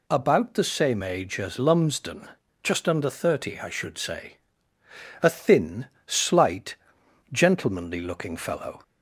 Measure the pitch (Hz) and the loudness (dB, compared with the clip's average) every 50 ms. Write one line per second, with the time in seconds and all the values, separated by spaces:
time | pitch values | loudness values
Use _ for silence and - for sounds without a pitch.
0 | _ _ 156 139 - 143 147 190 247 - _ - 127 - - - 160 135 120 101 | _ _ -2 0 4 4 4 4 2 0 _ -2 -2 -2 0 0 2 2 2 0
1 | 92 92 90 95 95 95 - - 98 90 - - 127 151 165 170 165 156 131 - | -2 -4 -4 -6 -6 -6 -6 -6 -6 -6 -4 0 4 4 6 6 4 2 0 -4
2 | - - - - - - - _ _ _ _ _ - - 196 - - 180 160 156 | -8 -10 -12 -12 -16 -20 -20 _ _ _ _ _ -4 -2 -2 0 0 0 0 0
3 | 143 135 - - - 170 160 139 - - - - - 92 - - - - - - | 0 -2 -4 0 0 0 0 0 -4 -8 -10 -10 -12 -10 -8 -8 -8 -8 -8 -10
4 | - - 85 82 - - - _ _ _ _ _ _ _ _ _ _ _ - - | -8 -8 -8 -10 -12 -18 -20 _ _ _ _ _ _ _ _ _ _ _ -20 -20
5 | - - - - - 165 - - - - 196 131 85 80 87 113 135 - _ _ | -20 -20 -6 2 2 2 2 2 6 6 6 6 6 -2 -8 -12 -12 -14 _ _
6 | _ - - - - - 180 175 151 95 85 - - - - _ _ _ _ _ | _ -6 -4 -2 0 2 4 4 4 4 2 -6 -10 -14 -16 _ _ _ _ _
7 | _ _ _ _ _ _ 139 - 170 180 190 180 - 123 95 87 87 85 85 87 | _ _ _ _ _ _ 0 4 4 4 4 2 0 -2 -2 -2 -6 -6 -6 -6
8 | 87 90 85 - - 95 82 - - - 78 - - - - - - _ _ _ | -6 -6 -8 -8 -8 -10 -10 -8 -6 -8 -8 -6 -8 -12 -12 -14 -20 _ _ _